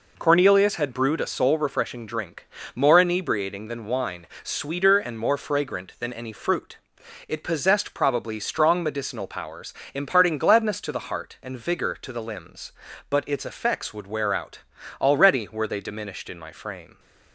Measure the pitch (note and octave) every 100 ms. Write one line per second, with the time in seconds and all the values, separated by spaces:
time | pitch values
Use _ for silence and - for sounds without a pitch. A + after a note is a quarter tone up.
0 | _ _ D#3+ E3+ F#3+ G3 G3+ F#3+ C#3+ B2+
1 | C3 D#3 - - C3 D#3 D3 - A#2 B2
2 | A2 A#2 F2+ - _ - - - C#3+ E3+
3 | F3+ F3+ D3 A2 G2 G2 G#2+ A#2 G#2 B2+
4 | A2+ F2 E2+ - - - D3 F3 F#3+ G3+
5 | B2 A2+ A#2+ C#3+ - C#3+ C3+ F#2+ F#2 -
6 | B2 A#2+ A#2 G#2+ - F3+ _ - _ _
7 | - - - D3+ - D#3+ F3+ F#3 - -
8 | C#3+ A#2+ A2+ A2 - - D#3 F3 D#3+ C#3
9 | B2+ A#2 G2 F#2 D#2+ E2 - - - C#3
10 | C#3 F3+ F3 D3 E3 A3+ A3 G3+ - B2+
11 | - F2 - - B2+ B2+ C#3 E3 G#2 E2+
12 | - A#2+ A2+ G2 E2 - - _ - -
13 | - C#3+ C#3+ C#3+ B2 - A#3+ F3 - G#2+
14 | G2 G#2+ G#2 F#2+ - - _ _ - -
15 | C3+ C#3+ F#3+ C#3 G2+ A2 G#2+ G#2 G2+ G#2
16 | G#2 - - F2 D#2+ - G#2+ F#2+ D#2+ -
17 | _ _ _